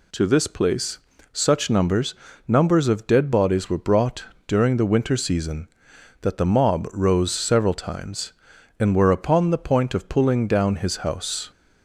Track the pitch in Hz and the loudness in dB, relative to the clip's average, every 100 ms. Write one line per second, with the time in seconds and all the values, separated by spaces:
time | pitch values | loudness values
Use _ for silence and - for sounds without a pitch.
0 | _ - 98 143 - - 92 - - - | _ -2 2 2 0 -2 -2 -2 -6 -12
1 | _ _ _ - - 147 - 107 90 98 | _ _ _ -4 0 0 2 0 2 0
2 | 135 - - - - 117 165 170 135 107 | -2 -10 -20 -18 0 2 4 2 2 -2
3 | - 117 147 117 95 92 - 87 - 104 | 2 2 2 0 2 0 -2 -6 2 2
4 | 123 - - _ - 104 123 123 107 110 | 2 -6 -18 _ -2 0 2 2 2 0
5 | - 131 - 85 80 78 - _ _ - | 0 -4 -2 -4 -4 -8 -12 _ _ -20
6 | - _ 98 - 90 113 127 85 82 - | -20 _ -6 -2 0 2 2 0 -6 -2
7 | 95 90 90 - - 117 104 85 - 87 | 2 2 0 -4 0 2 2 -2 -8 -10
8 | 98 101 - _ _ - _ _ 104 95 | -10 -12 -14 _ _ -20 _ _ 0 4
9 | 95 90 - 165 175 170 - 131 127 98 | 4 4 2 2 2 -2 0 0 0 -4
10 | - 139 131 123 110 104 98 98 90 - | -2 0 0 0 0 0 0 -2 -4 -4
11 | 82 90 - - - _ _ _ | -6 -6 -8 -10 -12 _ _ _